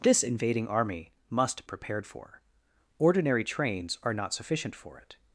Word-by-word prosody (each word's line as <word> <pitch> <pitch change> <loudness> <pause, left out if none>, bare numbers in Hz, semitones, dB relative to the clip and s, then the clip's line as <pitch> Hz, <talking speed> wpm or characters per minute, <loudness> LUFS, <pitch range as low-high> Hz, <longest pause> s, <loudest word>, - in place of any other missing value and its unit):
This 255 +2 +8
invading 115 -1 0
army 100 -7 -1 0.2
must 130 +2 0
prepared 105 -1 -7
for. - - -17 0.6
Ordinary 155 -8 +5
trains 90 -5 -2
are 120 -2 -1
not 100 -2 -4
sufficient 160 -1 -2
for - - -17
it. - - -21
115 Hz, 145 wpm, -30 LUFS, 105-130 Hz, 0.6 s, This